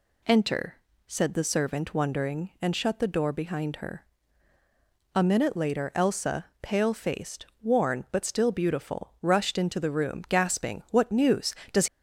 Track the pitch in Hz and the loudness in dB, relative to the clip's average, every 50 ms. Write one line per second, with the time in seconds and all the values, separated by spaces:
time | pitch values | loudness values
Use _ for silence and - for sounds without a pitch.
0 | _ _ _ _ _ - 233 220 208 - - - - - - _ _ _ _ _ | _ _ _ _ _ 4 4 4 4 2 -2 -2 -4 -8 -12 _ _ _ _ _
1 | _ _ - - 180 147 160 165 156 - - 165 147 139 - 143 160 - - 156 | _ _ -2 0 0 0 0 -2 -4 0 0 0 0 0 -2 -4 -6 -2 -2 -2
2 | 147 143 139 143 139 139 143 151 175 190 _ _ - 180 175 - - 226 220 _ | 0 0 0 -2 -2 -4 -4 -6 -8 -10 _ _ -2 -2 -2 0 -2 -2 -2 _
3 | 233 202 165 165 151 147 147 156 160 175 180 151 156 151 151 - - - - - | -4 -2 0 0 0 0 -2 -4 -6 -4 -4 -4 -4 -4 -6 -6 -10 -10 -10 -12
4 | _ _ _ _ _ _ _ _ _ _ _ _ _ _ _ _ _ _ _ _ | _ _ _ _ _ _ _ _ _ _ _ _ _ _ _ _ _ _ _ _
5 | _ _ _ 190 180 180 196 220 294 302 - 175 160 147 147 143 143 143 - 175 | _ _ _ 2 4 4 4 4 2 2 0 0 -2 -2 -2 -2 -4 -4 0 2
6 | 180 196 196 - - 143 143 147 - _ _ _ - - 208 196 214 226 220 - | 2 2 0 0 -2 -2 -2 -2 -6 _ _ _ -8 -2 0 0 2 0 0 -2
7 | - 180 - - - - - - - _ _ _ - 220 247 247 170 131 127 127 | -4 -4 -4 -4 -8 -14 -14 -16 -18 _ _ _ -2 2 2 2 2 2 0 -4
8 | 131 _ - - - - - - 226 240 190 185 175 175 160 131 - - - - | -6 _ -4 -4 -4 -2 0 0 0 2 2 2 0 0 0 -2 -4 -6 -8 -8
9 | - _ _ _ - 170 180 202 202 - - - 180 175 - 170 156 156 143 156 | -8 _ _ _ 2 2 2 4 2 0 0 0 0 0 -2 -2 -4 -2 0 0
10 | 151 - - - 170 _ - 185 185 180 - - - 117 107 - - _ - 240 | -2 -2 -4 -8 -4 _ 2 2 2 0 -2 -4 -4 -6 -8 -10 -10 _ 2 2
11 | 247 - 202 233 285 277 208 - - - - - - - - 202 180 - _ _ | 2 4 2 4 4 4 4 4 0 -6 -8 -8 -18 0 0 0 0 0 _ _